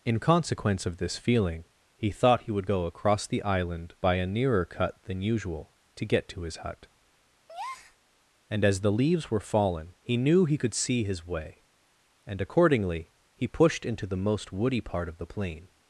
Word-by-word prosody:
In 115 -2 +1
consequence 140 - +2
of 90 -1 -5
this 85 - -4
feeling, 90 -9 +1 0.3
he 110 - -2
thought 120 +4 +5
he - - -8
would 100 -3 -2
go 95 -3 0
across 105 +4 0
the 125 - -2
island 90 -3 -3
by 90 -1 +3
a 90 0 0
nearer 110 0 +2
cut 85 - -4
than 95 0 -7
usual 100 -8 -3 0.2
to - - -6
get - - +1
to 95 - -10
his 80 -1 -8
hut; - - -11 1.6
and 105 -1 0
as 100 -2 +4
the 105 -1 +3
leaves 145 - +2
were 110 - +2
fallen, 90 -4 -1
he 120 -1 -1
knew 160 +9 +6
he 150 -2 +2
could 125 -7 -2
see 120 -3 +1
his 95 -4 -5
way; 80 -3 -8 0.6
and 100 -1 -8
accordingly 100 - +3 0.2
he - - -3
pushed 160 0 +3
into 110 -3 -5
the 95 -1 -4
most 105 0 -2
woody 115 +4 0
part 85 -3 -5
of 85 -1 -12
the 85 - -9
plain. 90 -3 -7
100 Hz, 185 wpm, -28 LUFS, 90-120 Hz, 1.6 s, knew